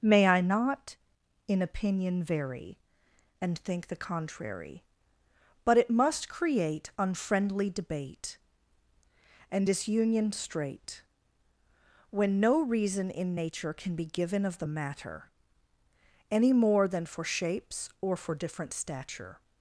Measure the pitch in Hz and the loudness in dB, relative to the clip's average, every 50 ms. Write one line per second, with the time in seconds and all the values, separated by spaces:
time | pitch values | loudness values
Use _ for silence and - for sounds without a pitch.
0 | - 214 214 202 196 185 180 180 180 180 196 220 240 262 277 - _ - - _ | 8 8 8 8 8 8 6 6 4 2 2 2 2 0 -2 -4 _ -20 -20 _
1 | _ _ _ _ _ _ _ _ _ - 202 190 180 170 - - 214 202 196 190 | _ _ _ _ _ _ _ _ _ -2 0 0 0 -2 -4 -4 -2 0 0 0
2 | 185 180 180 180 170 156 170 151 143 131 127 127 - 90 - _ _ _ _ _ | 0 0 -2 -2 0 -2 -2 -2 -2 -6 -8 -10 -12 -14 -18 _ _ _ _ _
3 | _ _ _ _ _ _ _ _ 190 180 170 - _ - 180 175 - - 175 - | _ _ _ _ _ _ _ _ -2 -2 -2 -4 _ -4 -6 -6 -4 -8 -10 -8
4 | - - 175 165 160 156 - - - 107 98 90 76 73 69 - _ _ _ _ | -6 -6 -4 -4 -4 -6 -10 -10 -8 -8 -8 -10 -10 -14 -16 -18 _ _ _ _
5 | _ _ _ _ _ _ _ _ _ _ _ _ _ 233 233 233 233 - 233 233 | _ _ _ _ _ _ _ _ _ _ _ _ _ 6 6 6 6 4 4 4
6 | 262 302 302 - - - - - 349 330 285 220 170 156 156 156 - - _ - | 4 2 2 -2 -10 -10 -6 -2 0 0 2 2 2 0 -2 -4 -8 -12 _ -2
7 | 196 185 185 - - - 214 196 202 202 196 202 202 202 175 - 170 _ 160 147 | -2 -2 -2 -4 -2 0 0 2 2 0 0 -2 -2 -2 -2 -6 -6 _ -6 -6
8 | 139 135 - _ - - - _ _ _ _ _ _ _ _ _ _ _ _ _ | -6 -10 -12 _ -14 -14 -14 _ _ _ _ _ _ _ _ _ _ _ _ _
9 | _ _ _ _ _ _ - - - _ - 196 196 190 196 - - - 208 226 | _ _ _ _ _ _ -20 -20 -12 _ -2 0 2 2 2 0 0 0 0 2
10 | 226 226 226 220 214 214 202 - - - - 165 147 139 - - _ - - - | 2 4 2 2 2 0 -2 -4 -10 -6 -4 -4 -4 -4 -8 -12 _ -16 -16 -16
11 | _ _ _ _ _ _ _ _ _ _ _ _ _ _ _ _ _ _ _ _ | _ _ _ _ _ _ _ _ _ _ _ _ _ _ _ _ _ _ _ _
12 | _ _ - 202 208 196 196 196 208 226 269 320 320 247 233 226 208 202 190 196 | _ _ 0 2 2 2 4 4 4 4 4 4 2 2 2 0 0 0 0 -2
13 | 190 185 - 160 180 180 175 170 165 165 - - - 156 160 - - 190 170 160 | -4 -4 -4 -4 -4 -2 -2 -2 -4 -4 -6 -6 -8 -8 -8 -6 -6 -6 -4 -4
14 | 165 160 - 175 175 165 202 202 196 190 170 - 165 151 151 156 147 139 147 - | -6 -6 -4 -4 -2 -2 -2 -2 -2 -2 -4 -6 -6 -6 -4 -6 -6 -6 -8 -10
15 | - - 80 - - _ _ _ _ _ _ _ _ _ _ _ _ _ _ _ | -12 -12 -12 -14 -16 _ _ _ _ _ _ _ _ _ _ _ _ _ _ _
16 | _ _ _ _ _ _ 208 220 233 262 262 240 226 214 208 202 196 185 185 175 | _ _ _ _ _ _ 2 4 4 6 6 6 6 6 6 6 4 4 2 -2
17 | 165 - - - 160 - - - 185 165 180 - _ _ - - - - - _ | -4 -6 -8 -8 -6 -4 -4 -2 -2 -2 -2 -4 _ _ -12 -12 -12 -12 -10 _
18 | - 190 185 170 - - 160 143 180 156 - - - - - - - - 147 131 | -2 -2 -2 -2 -2 -6 -4 -4 -6 -8 -6 -8 -8 -8 -8 -8 -8 -8 -8 -10
19 | 131 - - - 92 92 - - _ _ _ _ | -10 -12 -12 -12 -12 -14 -16 -20 _ _ _ _